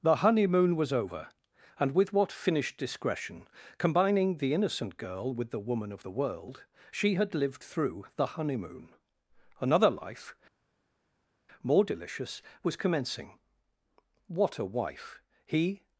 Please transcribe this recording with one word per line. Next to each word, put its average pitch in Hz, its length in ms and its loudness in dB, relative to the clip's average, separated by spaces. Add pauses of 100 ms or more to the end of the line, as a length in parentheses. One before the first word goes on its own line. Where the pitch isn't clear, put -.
The 156 140 6
honeymoon 180 580 6
was 151 160 0
over 87 380 -2 (500)
and 139 140 2
with 190 200 4
what 202 180 2
finished - 460 -2
discretion, - 720 -6 (300)
combining 185 600 2
the 139 160 0
innocent 160 440 -2
girl 95 360 -6
with 117 180 -4
the 117 80 -4
woman 107 320 -4
of 101 140 -12
the 95 80 -8
world, 104 540 -6 (260)
she 202 240 2
had 196 220 0
lived 139 280 -2
through 101 440 -4 (100)
the 139 220 -2
honeymoon! 104 520 -6 (720)
another 160 280 4
life, - 460 -8 (1300)
more 156 220 4
delicious, 85 560 -6 (240)
was 165 140 -2
commencing. 156 600 -4 (880)
'What 190 300 0
a 110 60 -2
wife!' 95 560 -6 (240)
he 175 380 0 (180)